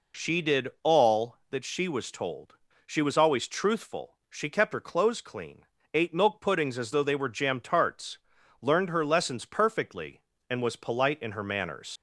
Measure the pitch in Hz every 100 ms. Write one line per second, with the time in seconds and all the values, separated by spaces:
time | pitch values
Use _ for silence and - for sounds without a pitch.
0 | _ - - 170 156 139 127 _ 156 160
1 | 117 107 120 - _ 135 - - 180 131
2 | - - 92 71 76 _ _ _ - 160
3 | 147 143 160 127 - - 196 220 - 90
4 | 64 _ _ - 151 196 214 123 - 170
5 | 214 226 - 107 78 71 _ _ _ 151
6 | 170 165 208 202 202 185 143 123 113 143
7 | 143 143 135 104 139 127 - 170 117 -
8 | - - _ _ _ _ 120 165 190 165
9 | 147 165 - 123 - - 220 - 117 92
10 | 76 67 _ _ _ 123 120 - - 120
11 | 135 151 117 104 101 101 87 67 - -